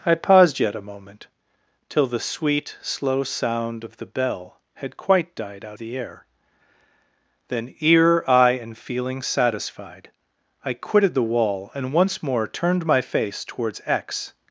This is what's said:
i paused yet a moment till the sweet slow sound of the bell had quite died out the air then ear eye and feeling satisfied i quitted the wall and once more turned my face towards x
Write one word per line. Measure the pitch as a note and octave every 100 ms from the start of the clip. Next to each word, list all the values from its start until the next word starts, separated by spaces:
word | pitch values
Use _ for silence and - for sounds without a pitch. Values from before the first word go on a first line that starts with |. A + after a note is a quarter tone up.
i | F3
paused | E3+ - F#3+ F3+ C#3
yet | A2
a | G#2
moment | G2+ G2+ G2 G#2 - _ _ _ _ _ _
till | D#3 C3
the | A#2+
sweet | - - D3+ D3 - -
slow | - - C3+ C3+
sound | C#3 - A#2+ A#2 A#2 A#2
of | A2 -
the |
bell | G#2+ C3 C3 G2 A2+ _ _
had | - C3+ -
quite | - F#3+ -
died | - G2+ G2+
out | G#2+ A2
the | A2+ B2+
air | G#2 F2 _ _ _ _ _ _ _ _ _ _ _ _ _
then | A#2+ A#2+ -
ear | D3+ E3 E3 E3+ D3
eye | B2+ B2
and | B2+ A#2 A2+
feeling | - B2 B2+ C3
satisfied | - - B2 G#2+ - - F#2+ F#2 - _ _ _ _ _
i | C3
quitted | B2 - G#3 G3
the | C#3
wall | A2+ A#2 A2 G2 G2+
and | C#3 C3
once | D3 F#3+ -
more | D3 B2 G#2+
turned | - F3 F3+
my | D#3+ C3+
face | - C#3 G#2+ -
towards | - - A2+ -
x | - B2+ - - - _ _